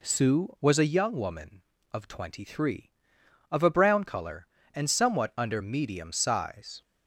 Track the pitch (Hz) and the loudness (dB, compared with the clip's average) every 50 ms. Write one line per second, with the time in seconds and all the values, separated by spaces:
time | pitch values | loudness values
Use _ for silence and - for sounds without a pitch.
0 | - - - - 139 131 135 160 185 - - _ - 143 147 156 156 151 151 185 | -4 -4 0 2 4 4 4 4 0 -2 -8 _ 2 4 6 6 4 4 4 0
1 | 196 226 233 143 104 90 85 80 80 85 101 92 _ _ _ _ _ _ - 110 | 0 0 -2 -4 -4 -4 -6 -8 -14 -16 -20 -20 _ _ _ _ _ _ -10 -10
2 | 104 _ - - 92 82 - - 101 - - - 156 147 95 - - _ _ _ | -10 _ -12 -10 -10 -10 -10 -14 -14 -10 -4 -2 -2 -2 -2 -4 -12 _ _ _
3 | _ _ _ _ _ _ _ _ _ _ - 151 165 175 151 175 196 208 208 208 | _ _ _ _ _ _ _ _ _ _ 0 4 4 4 6 6 4 6 4 2
4 | 196 - - 95 82 82 78 87 - _ _ _ _ _ _ 147 147 147 - - | 0 -4 -8 -8 -8 -8 -12 -12 -16 _ _ _ _ _ _ -4 -2 -2 2 2
5 | 233 247 226 139 110 - _ - 120 110 110 107 98 101 120 143 147 113 95 87 | 2 2 2 0 -2 -2 _ -4 -4 -2 -2 -4 -4 -4 -4 -4 -4 -4 -6 -10
6 | 82 82 - - - 131 117 98 85 - - - - - - - _ _ _ _ | -10 -8 -4 -2 0 0 0 -2 -2 -6 -10 -16 -18 -18 -18 -18 _ _ _ _
7 | _ | _